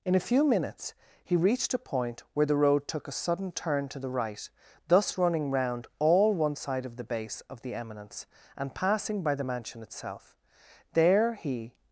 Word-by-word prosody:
In 185 -1 +2
a 185 - +2
few 260 +4 +5
minutes 295 - 0 0.3
he 180 - +1
reached 210 +10 +3
a 250 - -5
point 120 -3 -3
where 150 0 +3
the 150 - +3
road 145 0 +4
took 155 - -5
a 140 - -5
sudden 180 +2 -2
turn 145 -5 -2
to 140 - -8
the 135 - -5
right, 115 -5 -4 0.4
thus 190 +2 +5
running 165 -5 +2
round 125 -3 -1
all 180 +8 +6
one 155 -6 0
side 130 -2 -4
of 120 -2 -11
the 120 - -7
base 110 -2 -5
of 130 - -12
the 125 0 -7
eminence, 105 -3 -9 0.3
and 135 -1 -6
passing 205 +1 0
by 150 -3 +2
the 140 0 -4
mansion 125 -3 -6
itself. 110 - -11 0.6
There 195 +8 +5
he 125 - -6
145 Hz, 190 wpm, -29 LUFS, 125-180 Hz, 0.6 s, all